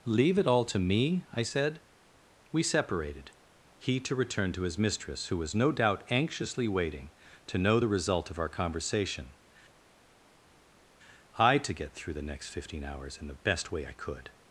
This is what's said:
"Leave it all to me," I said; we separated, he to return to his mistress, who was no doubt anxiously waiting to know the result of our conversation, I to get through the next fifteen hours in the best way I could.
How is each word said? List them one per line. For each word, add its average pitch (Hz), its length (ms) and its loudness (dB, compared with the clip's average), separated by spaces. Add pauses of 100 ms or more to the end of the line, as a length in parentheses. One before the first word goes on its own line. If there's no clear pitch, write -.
"Leave 131 340 4
it 190 80 2
all 123 180 6
to 107 140 -2
me," 120 520 2
I 117 120 -2
said; 147 380 -2 (680)
we 160 120 2
separated, 76 680 -2 (460)
he 127 220 0
to 131 160 -4
return 107 380 0
to 92 100 -2
his 87 140 -2
mistress, 98 500 -2
who 95 100 -2
was 80 160 -4
no 120 180 4
doubt 110 380 2
anxiously 123 580 0
waiting 80 440 0 (360)
to - 120 -2
know 107 200 6
the 120 120 4
result 92 420 2
of 80 80 -8
our 80 100 -2
conversation, 85 800 -4 (2000)
I 123 220 6
to 104 140 -4
get 76 200 -8
through - 220 -8
the 73 60 -6
next 73 280 -8
fifteen 76 340 -10
hours 69 340 -10
in 73 100 -12
the 69 60 -10
best - 380 -2
way 73 160 -4
I 65 60 -14
could. - 380 -10 (180)